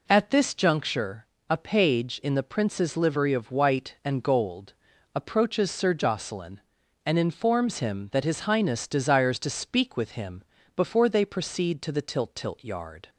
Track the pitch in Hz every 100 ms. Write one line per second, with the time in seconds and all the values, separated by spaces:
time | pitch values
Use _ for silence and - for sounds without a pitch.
0 | - 202 202 277 - - 180 156 - 135
1 | 101 107 _ _ _ 160 - 214 175 120
2 | 123 - 147 139 131 - 208 - 170 165
3 | 165 147 143 131 107 127 143 131 - -
4 | 143 135 143 131 101 87 104 _ _ _
5 | _ 147 - 220 226 - 196 - 185 160
6 | 131 107 - 101 87 98 _ _ _ _
7 | - 165 170 - 226 240 240 - 120 98
8 | 101 135 147 156 - 220 185 117 - 143
9 | 131 135 127 123 143 - - 247 254 -
10 | 110 - 98 92 _ _ _ - 180 226
11 | 240 208 202 - - - 175 160 - 147
12 | 143 143 113 - 110 87 113 92 82 80
13 | -